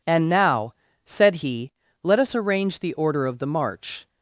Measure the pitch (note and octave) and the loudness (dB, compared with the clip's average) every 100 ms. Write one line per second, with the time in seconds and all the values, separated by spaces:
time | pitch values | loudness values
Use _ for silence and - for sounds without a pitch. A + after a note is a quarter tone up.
0 | - E3 E3 F3+ F#3+ A#2+ A2 _ _ _ | 2 0 2 2 4 2 -4 _ _ _
1 | - - G#3 E3+ C#3+ A#2+ B2+ _ _ _ | -20 4 4 4 -6 -6 -8 _ _ _
2 | E3+ G#3+ C4+ A#3+ G3+ G3 G3 - F3 - | 0 2 2 -2 -2 0 -2 -4 -6 -2
3 | D#3 D3 C3 B2 C#3 D#3 B2 F#2 - - | 0 0 -2 -4 -4 -2 -2 -4 -14 -16
4 | - _ | -18 _